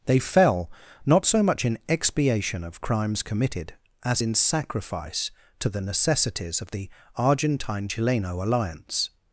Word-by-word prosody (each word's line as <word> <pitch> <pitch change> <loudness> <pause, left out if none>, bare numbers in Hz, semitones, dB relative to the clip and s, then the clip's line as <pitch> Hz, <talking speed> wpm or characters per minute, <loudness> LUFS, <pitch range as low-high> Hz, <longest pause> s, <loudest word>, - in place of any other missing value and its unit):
They 130 0 +4
fell 130 - +4 0.3
not 175 +6 +5
so 220 -2 +5
much 185 - +2
in 115 -2 -1
expiation 135 - +1
of 85 0 -13
crimes 110 -4 -1
committed 105 - -4 0.3
as 125 -1 +1
in 115 -1 -1
sacrifice 135 - 0 0.3
to - - -1
the 100 0 -6
necessities 100 - +1
of 90 - -12
the 100 -3 -8 0.3
Argentine 130 -6 0
Chileno 100 -4 -2
Alliance. 110 -9 -1
115 Hz, 135 wpm, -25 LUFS, 100-135 Hz, 0.3 s, not